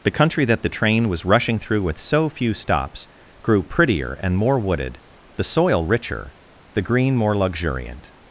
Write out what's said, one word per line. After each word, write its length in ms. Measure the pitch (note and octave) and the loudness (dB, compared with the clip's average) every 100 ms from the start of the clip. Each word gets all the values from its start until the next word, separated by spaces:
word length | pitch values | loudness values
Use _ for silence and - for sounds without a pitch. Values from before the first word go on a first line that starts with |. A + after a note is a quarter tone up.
The 80 | - | -2
country 340 | - D#3 - | 2 2 2
that 180 | B2 A2+ | 0 2
the 60 | G#2+ | 0
train 400 | - A2 A2+ A#2 | 0 0 2 0
was 160 | F#2+ | -2
rushing 340 | F#2 A2 - A2 | 2 2 2 -4
through 240 | - G#2+ | -2 -2
with 160 | F2+ - | -2 -4
so 280 | - D3+ D#3 | 0 0 0
few 260 | - A#2+ | -2 -4
stops 540 | G#2 - E2 C2+ - - - - - | -2 -2 -2 -2 -10 -14 -18 -20 -8
grew 200 | - G#2 | 2 2
prettier 560 | F2+ - E3 E2+ B1+ C2+ | 2 0 2 2 -2 -4
and 160 | F#2 F#2 | -2 2
more 220 | A2+ C3+ | 2 2
wooded, 400 | G2 D#2 C2 B1 - - - | 0 -2 -4 -8 -20 -20 -14
the 80 | - | -4
soil 420 | - - F3+ G2+ | 0 2 2 2
richer, 500 | D#2+ A2+ - A1+ - - - - - | 2 -2 -2 -10 -12 -18 -20 -20 -6
the 80 | G#2+ | -4
green 340 | F2+ A#2+ C3 | 0 0 2
more 220 | B2+ G#2+ G2+ | 2 0 2
luxuriant. 760 | F#2 E2+ E2 C2 A#1 A#1 - - - | 0 -2 -4 -4 -8 -14 -18 -20 -20